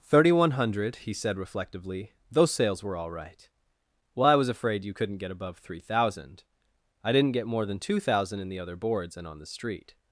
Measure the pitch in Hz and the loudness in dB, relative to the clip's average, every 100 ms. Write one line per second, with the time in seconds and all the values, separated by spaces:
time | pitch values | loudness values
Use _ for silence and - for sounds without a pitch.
0 | - 151 165 170 165 135 117 101 107 - | 6 6 8 6 4 2 0 0 -4 -6
1 | - 104 107 95 92 101 90 92 92 92 | -10 -4 -4 -4 -6 -8 -8 -10 -8 -8
2 | 110 _ _ 147 165 - 113 92 101 87 | -10 _ _ 4 4 4 0 0 -6 -6
3 | 82 82 80 - - _ _ _ _ _ | -8 -10 -12 -18 -20 _ _ _ _ _
4 | _ - 135 147 127 117 120 104 101 98 | _ 2 6 6 4 0 -2 -2 -4 -4
5 | 104 98 92 90 92 85 - 85 - 110 | -4 -4 -8 -8 -10 -12 -14 -14 -2 2
6 | 117 95 69 90 _ _ _ _ _ _ | 2 0 -16 -20 _ _ _ _ _ _
7 | 107 131 139 123 113 113 101 98 - 208 | 2 4 4 0 -2 -2 -2 -4 -2 -2
8 | - 104 95 101 95 92 87 87 110 110 | 2 0 0 -6 -6 -8 -8 -6 -2 -2
9 | 85 90 82 76 76 - 120 92 - _ | -4 -10 -12 -14 -14 -10 -8 -8 -12 _
10 | _ | _